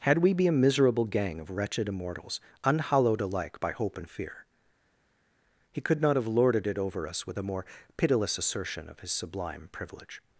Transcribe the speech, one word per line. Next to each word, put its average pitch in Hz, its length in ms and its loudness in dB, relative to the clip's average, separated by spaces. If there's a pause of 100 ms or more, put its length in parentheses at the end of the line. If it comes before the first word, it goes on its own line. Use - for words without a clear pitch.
Had 147 160 4
we 180 160 6
be 180 140 4
a 170 40 4
miserable 131 540 4
gang 98 360 -2
of 80 100 -12
wretched 101 360 -2
immortals, 90 540 -6 (240)
unhallowed 135 560 4
alike 92 400 -4
by 85 120 -2
hope - 260 -4
and 87 100 -10
fear, - 380 -10 (1300)
he 147 80 -4
could 151 200 0
not 147 140 4
have 113 140 0
lorded 113 360 4
it 101 140 -2
over 92 300 -4
us - 180 -8
with 95 100 -8
a 101 60 -4
more 95 220 -4 (320)
pitiless 120 420 2
assertion 87 480 -6
of 80 140 -18
his 92 100 -10
sublime 82 600 -6
privilege. - 500 -12 (160)